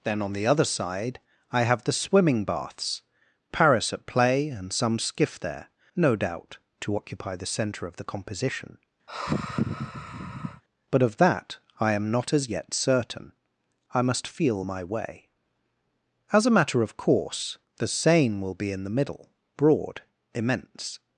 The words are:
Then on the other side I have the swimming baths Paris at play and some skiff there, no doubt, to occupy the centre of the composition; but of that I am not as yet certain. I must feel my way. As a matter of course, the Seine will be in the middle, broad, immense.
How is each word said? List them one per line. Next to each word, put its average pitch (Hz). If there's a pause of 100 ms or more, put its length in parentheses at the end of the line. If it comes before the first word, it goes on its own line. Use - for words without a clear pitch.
Then 107
on 101
the 101
other 147
side 98 (320)
I 123
have 117
the -
swimming 147
baths - (480)
Paris 135
at -
play 127
and 95
some 113
skiff -
there, 73 (240)
no 151
doubt, 92 (220)
to 104
occupy 101
the 92
centre 104
of 82
the -
composition; - (2250)
but 127
of 110
that 165 (220)
I 110
am 104
not 120
as 135
yet 90
certain. - (600)
I 123
must 123
feel 110
my 92
way. 98 (1040)
As 214
a 226
matter 139
of -
course, - (200)
the 123
Seine 143
will 95
be 101
in 95
the 101
middle, 135 (280)
broad, 139 (300)
immense. - (180)